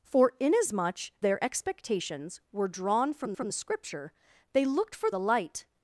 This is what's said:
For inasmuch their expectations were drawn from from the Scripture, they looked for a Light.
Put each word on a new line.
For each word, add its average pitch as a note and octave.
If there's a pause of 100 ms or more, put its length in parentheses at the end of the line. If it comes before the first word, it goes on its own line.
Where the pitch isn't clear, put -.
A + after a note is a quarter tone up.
For B3+
inasmuch B3+ (100)
their G3
expectations F#3 (120)
were G3+
drawn G#3
from A3+
from G#3
the G3+
Scripture, D#3+ (400)
they C4+
looked C#4
for A4
a F#3+
Light. G3 (200)